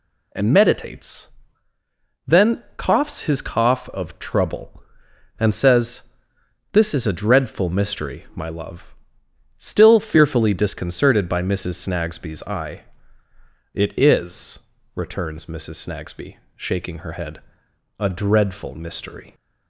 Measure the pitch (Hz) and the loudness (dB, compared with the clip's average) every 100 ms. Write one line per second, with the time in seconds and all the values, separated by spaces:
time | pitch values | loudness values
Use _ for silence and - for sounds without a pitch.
0 | _ _ _ - 104 170 208 - - - | _ _ _ -2 4 4 4 2 -6 -12
1 | - - - - _ _ _ _ _ _ | -12 -14 -18 -20 _ _ _ _ _ _
2 | _ _ - 170 214 226 - - - 220 | _ _ 2 4 4 0 -8 -6 0 2
3 | 294 - - 143 - - 117 127 - 101 | 0 -4 -2 -2 -2 0 2 0 -4 -8
4 | 85 - - 110 90 58 55 - - - | -8 -10 -2 0 0 -4 -10 -20 -20 -20
5 | _ _ _ - 110 - 135 123 117 - | _ _ _ 0 0 4 4 4 2 -8
6 | - _ _ _ _ _ _ 208 214 139 | -14 _ _ _ _ _ _ 2 2 0
7 | 113 87 104 131 131 - 90 95 101 - | -2 -2 4 2 2 -2 -2 0 -2 -4
8 | 73 71 - - 80 82 80 85 - - | -8 -10 -14 -10 -8 -8 -10 -14 -18 -20
9 | _ _ _ _ _ _ - - 220 226 | _ _ _ _ _ _ -4 6 8 8
10 | - - 147 123 110 98 104 - 87 - | 4 4 4 4 2 2 0 0 -4 2
11 | 143 113 90 90 92 98 - 87 - 90 | 4 4 0 -2 0 -2 -2 -4 -4 -4
12 | 85 - 80 78 - 95 78 85 - - | -4 -6 -8 -10 -8 -8 -8 -12 -18 -20
13 | - - _ - - _ _ - 101 - | -20 -20 _ -20 -20 _ _ -2 -2 4
14 | 147 101 87 - - - _ _ _ - | 4 4 0 -6 -6 -10 _ _ _ -8
15 | 85 - 82 78 - 80 - 82 - 76 | -6 -4 -6 -8 -10 -8 -8 -8 -8 -8
16 | 76 - 76 - _ _ - 92 - 82 | -10 -12 -14 -16 _ _ -4 -4 -4 -10
17 | 82 80 78 80 - _ _ _ _ - | -10 -8 -8 -10 -20 _ _ _ _ -4
18 | 104 87 101 107 101 - 69 73 82 - | -4 -2 2 2 2 -4 -10 -10 -8 -8
19 | - - - _ _ _ | -10 -16 -18 _ _ _